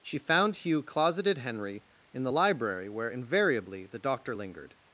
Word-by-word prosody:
She 150 - -6
found 185 +8 +3
Hugh 160 -6 0
closeted 175 +8 +2
Henry 105 -5 -7 0.3
in 130 - -5
the 130 - -1
library 145 - +1
where 115 +2 -4
invariably 115 - 0
the 115 +4 -12
doctor 135 -3 -3
lingered. 100 -4 -12
130 Hz, 160 wpm, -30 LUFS, 105-170 Hz, 0.3 s, found